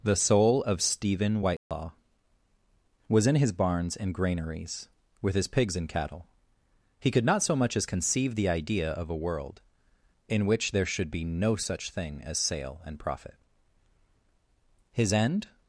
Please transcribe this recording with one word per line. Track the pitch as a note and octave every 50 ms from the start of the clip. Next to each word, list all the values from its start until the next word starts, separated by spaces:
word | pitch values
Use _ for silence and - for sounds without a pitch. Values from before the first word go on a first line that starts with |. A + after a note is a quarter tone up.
| -
The | G#2 G2+
soul | - - - G#2+ G2+ G#2+ A2+ B2+ C#3 -
of | - G2 E2+
Stephen | - - - - G#2+ G2+ G2 F2+ G#2 G#2 G#2+ G#2+
Whitelaw | G2 F#2 F2+ - _ _ E2 D#2 D#2+ E2 - _ _ _ _ _ _ _ _ _ _ _ _ _ _ _ _ _ _ _ _ _ _ -
was | A2 A2 G#2
in | B2+ D3+
his | D3+ C#3+ A#2
barns | F2+ F#2 G2 F2+ F2+ F2 F2 F2 -
and | - G2 F#2+ F2
granaries, | - F#2 F2+ F2 E2+ D#2+ D#2+ D#2+ D#2+ F2 E2+ - - - _ _ _ _ _ _ _
with | - G2 F2
his | G2 F#2
pigs | - - C3 B2 G2 E2+
and | F2+ E2 D#2
cattle. | - E2+ D2 C#2 D2 E2+ - _ _ _ _ _ _ _ _ _ _ _ _ _ _ _
He | - C3+
could | G#2+ C3 A2
not | C#3+ G3 G#3 -
so | - -
much | C3+ B2 A#2 -
as | G#2+ -
conceive | - - F#2 E2+ - - B2+ C3 C3 A2+
the | G#2+ G2+
idea | F#2 E2+ E2+ D#2 D#2 A2 G2 D#2+ D#2+
of | C#2+ C#2+ E2+ D#2+
a | E2
world | D#2 D#2+ F2 E2+ D2+ C#2+ C#2 - - _ _ _ _ _ _ _ _ _ _ _ _ _ -
in | A2+ G#2+ G2
which | G2 A2 A2+ - -
there | - G2 F#2
should | - - - F#2 D2+
be | - E2+ E2
no | E2 E2 E2+ G2+ A2 A2+
such | - - - F2+ - - -
thing | - G2+ F2 D#2 D2 C#2+ -
as | - -
sale | - - - F2 D2+ C2 C2 C#2 D#2 -
and | D#2+ D#2+
profit. | D2+ - D#2 C#2 - - - - _ _ _ _ _ _ _ _ _ _ _ _ _ _ _ _ _ _ _ _ _ _ _ _ _ _ _ _ _ _ _
His | _ - A#2 G2
end | G#2+ G#2+ A2 B2 E3+ G#3 - - _ _ _